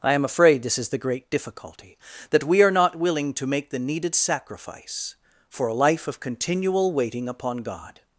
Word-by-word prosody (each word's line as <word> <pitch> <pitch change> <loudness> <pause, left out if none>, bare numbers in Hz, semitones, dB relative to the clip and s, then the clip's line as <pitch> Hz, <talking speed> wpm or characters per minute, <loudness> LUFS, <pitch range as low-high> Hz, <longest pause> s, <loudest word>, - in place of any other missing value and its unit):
I 135 - +3
am 140 -1 +2
afraid 155 -3 +5
this 125 +1 +1
is 120 - -4
the 135 - -3
great 130 -1 -5
difficulty: - - -8 0.3
that 155 - +4
we 180 +7 +6
are 200 - +6
not 180 -2 +3
willing 155 -5 -2
to 140 - -4
make 140 +1 -3
the 135 - -6
needed 165 +6 -2
sacrifice - - -2 0.4
for - - -3
a 110 - -4
life 145 +5 +2
of 145 - -8
continual 185 +9 -1
waiting 120 -2 -3
upon 125 0 -6
God. 115 - -12
140 Hz, 190 wpm, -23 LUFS, 125-170 Hz, 0.4 s, we